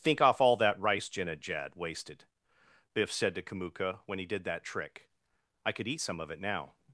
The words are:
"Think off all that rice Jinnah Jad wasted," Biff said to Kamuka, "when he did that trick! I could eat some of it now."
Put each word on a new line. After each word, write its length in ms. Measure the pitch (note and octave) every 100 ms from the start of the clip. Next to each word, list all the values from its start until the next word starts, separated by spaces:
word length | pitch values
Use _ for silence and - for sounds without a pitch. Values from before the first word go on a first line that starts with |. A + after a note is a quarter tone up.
"Think 180 | D#3+ D3
off 220 | C#3 A#2+
all 160 | C3 A#2
that 220 | G#2+ G2+
rice 300 | G#2 G2+ -
Jinnah 300 | - E2+ D2+
Jad 360 | - D#2 C#2
wasted," 500 | F2 E2+ D#2+ - D2+ - _ _ _ _ _ _
Biff 160 | A2 G2+
said 240 | - G#2
to 80 | F2+
Kamuka, 560 | - G2 F2+ - F#2+ F#2+ -
"when 100 | F#2+
he 80 |
did 200 | F2+ G2+
that 180 | F#2 E2
trick! 460 | - G2+ D2 - _ _ _ _ _ _
I 80 | A2+
could 160 | - A2
eat 140 | D#3
some 220 | - E2+
of 100 | D#2
it 80 | D#2+
now." 360 | G2 F#2+ C#2 _ _